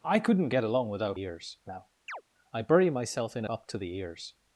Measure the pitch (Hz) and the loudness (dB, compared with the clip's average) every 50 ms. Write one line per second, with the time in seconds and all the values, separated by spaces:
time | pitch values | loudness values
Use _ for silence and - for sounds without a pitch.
0 | - 160 190 220 220 - 233 185 175 123 120 110 110 107 113 131 123 107 101 98 | 2 2 2 4 4 4 4 4 4 2 2 2 2 2 2 2 0 0 -4 -2
1 | 110 101 98 95 98 90 85 82 - - - _ _ 101 92 95 - _ _ _ | -2 -2 -2 -4 -6 -8 -8 -10 -12 -16 -18 _ _ -14 -14 -14 -14 _ _ _
2 | _ - - - _ _ _ _ _ _ - 117 110 - 160 180 185 175 143 123 | _ -14 -14 -14 _ _ _ _ _ _ -8 -8 4 6 6 6 6 4 2 0
3 | 120 - - 131 117 110 - 123 107 101 113 - _ - - 104 98 87 90 98 | -4 -4 -4 -4 -4 -4 -4 -6 -4 -4 -6 -6 _ -10 -8 -8 -6 -6 -6 -6
4 | 95 85 82 - - - _ _ _ _ _ | -8 -8 -10 -12 -16 -18 _ _ _ _ _